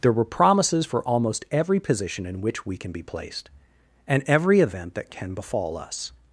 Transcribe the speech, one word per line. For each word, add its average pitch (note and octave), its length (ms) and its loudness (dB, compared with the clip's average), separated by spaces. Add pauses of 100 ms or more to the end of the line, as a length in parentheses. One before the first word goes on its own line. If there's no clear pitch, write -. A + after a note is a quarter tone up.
There B2 100 6
were A2+ 140 2
promises F3 600 2
for A#2+ 180 -4
almost A#2+ 500 -2
every E3+ 280 0
position G2+ 460 -2
in F#2 160 -8
which A2 240 -4
we F#2+ 120 -6
can - 140 -10
be E2 120 -8
placed, - 460 -12 (580)
and C3+ 200 2
every F3+ 340 6
event F#2+ 340 -2
that - 160 -6
can F#2 220 -8
befall F#2+ 440 -4
us. - 360 -12 (200)